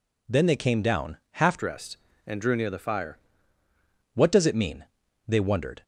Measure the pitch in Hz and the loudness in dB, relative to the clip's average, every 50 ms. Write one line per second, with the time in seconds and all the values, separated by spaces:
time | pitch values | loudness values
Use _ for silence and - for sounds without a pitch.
0 | _ _ _ _ _ - 110 135 175 175 147 123 - 135 117 113 101 113 110 82 | _ _ _ _ _ 0 2 2 4 4 2 2 2 0 0 2 2 0 0 0
1 | 71 78 80 _ _ _ _ - 156 175 - - 110 90 78 - - - - _ | -2 -6 -12 _ _ _ _ 0 2 2 2 0 -6 -8 -6 -8 -14 -18 -18 _
2 | _ _ _ _ _ - 107 104 101 123 123 117 110 104 92 90 - 113 107 98 | _ _ _ _ _ -8 -8 -2 0 0 0 0 -2 -4 -4 -6 -6 -6 -4 -4
3 | 87 78 - _ _ _ _ _ _ _ _ _ _ _ _ _ _ _ _ _ | -6 -8 -12 _ _ _ _ _ _ _ _ _ _ _ _ _ _ _ _ _
4 | _ _ _ 110 139 170 220 202 160 156 104 110 104 78 - - - _ _ _ | _ _ _ 2 2 6 6 4 4 4 0 0 -2 -2 -4 -12 -18 _ _ _
5 | _ _ _ _ _ - 110 110 98 95 104 87 69 64 60 - _ | _ _ _ _ _ -2 0 0 2 2 0 -2 -2 -8 -12 -14 _